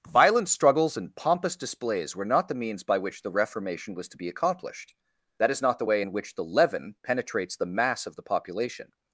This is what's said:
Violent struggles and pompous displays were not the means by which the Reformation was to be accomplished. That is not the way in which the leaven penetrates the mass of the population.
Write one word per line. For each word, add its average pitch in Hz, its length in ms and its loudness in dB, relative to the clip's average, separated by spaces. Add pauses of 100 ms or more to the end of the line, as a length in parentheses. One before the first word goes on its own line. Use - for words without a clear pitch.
Violent 190 400 4
struggles 151 480 4
and 92 180 -8
pompous 175 400 0
displays 104 600 -4
were 98 100 -4
not 139 220 2
the 139 80 -4
means 110 280 -6
by 98 140 2
which 95 240 -4
the 104 80 -6
Reformation 98 680 -2
was 87 140 -10
to - 80 -20
be 87 100 -6
accomplished. - 680 -4 (420)
That 113 120 4
is 135 120 -2
not 127 160 2
the 117 80 -2
way 107 180 4
in 98 140 -2
which 101 220 -6
the 90 100 -6
leaven 92 580 0
penetrates 117 540 -4
the 107 100 -2
mass 113 400 -2
of 90 100 -12
the 90 60 -16
population. 92 680 -4 (220)